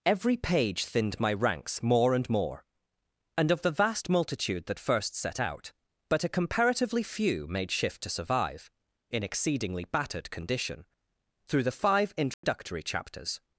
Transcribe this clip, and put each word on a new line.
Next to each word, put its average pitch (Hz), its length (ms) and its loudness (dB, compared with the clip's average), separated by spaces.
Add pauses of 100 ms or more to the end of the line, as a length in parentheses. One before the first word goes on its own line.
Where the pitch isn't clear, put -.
Every 214 300 4
page 139 500 2
thinned 107 340 0
my 110 120 2
ranks 101 520 -2
more 120 320 6
and 127 120 0
more; 87 380 0 (720)
and 156 140 2
of 170 100 2
the 180 80 2
vast 208 400 0
multitude 139 560 0
that - 140 -4
first - 360 0
set - 240 -6
out, 92 360 -6 (340)
but 156 160 2
a 170 60 -2
comparatively 233 720 2
few 101 440 -2
made 95 220 -4
shift - 340 -2
to 98 60 -8
survive, 85 640 -4 (400)
in 110 120 -2
exceedingly 95 600 -2
battered - 460 -4
condition, 85 560 -6 (600)
through 135 180 2
the 123 80 2
five 202 440 2
introductory 127 680 -2
chapters. - 600 -6 (160)